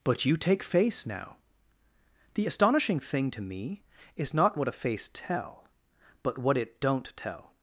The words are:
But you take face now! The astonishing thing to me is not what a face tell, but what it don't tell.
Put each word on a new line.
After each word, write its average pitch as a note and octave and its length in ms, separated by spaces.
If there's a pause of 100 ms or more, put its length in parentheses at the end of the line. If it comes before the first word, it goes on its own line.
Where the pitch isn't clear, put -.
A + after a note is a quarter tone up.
But - 220
you D#3+ 120
take F#3 260
face G#3+ 420
now! F#2+ 320 (960)
The G#3 140
astonishing G#3 520
thing C3+ 320
to A2 100
me G2 420 (320)
is D3 180
not D#3 260
what C3+ 120
a - 40
face - 400
tell, - 540 (560)
but B2+ 160
what C3+ 180
it A#2 220
don't C3+ 380
tell. - 360 (100)